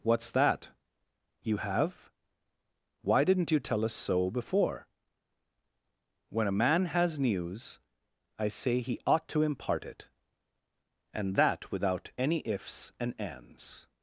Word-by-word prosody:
"What's 115 0 +2
that? - - +3 0.7
You 110 -1 0
have? 115 - -2 0.9
Why - - +5
didn't 185 -3 +3
you 155 - +5
tell 110 -5 -1
us 110 - +1
so 90 0 +1
before? 120 0 0 1.4
When 110 -1 0
a - - +1
man 150 - +4
has 175 -3 +1
news, 100 -5 -2 0.6
I 105 - +1
say 120 +4 +1
he 120 -1 -4
ought 160 - +3
to 155 -1 +2
impart 150 -5 -1
it, - - -13 1.0
and 95 -3 -3
that - - +3
without 95 -2 -1
any 150 +5 +1
ifs 105 -3 -1
and 120 0 -3
ands." 80 - -7
115 Hz, 130 wpm, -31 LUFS, 100-150 Hz, 1.4 s, Why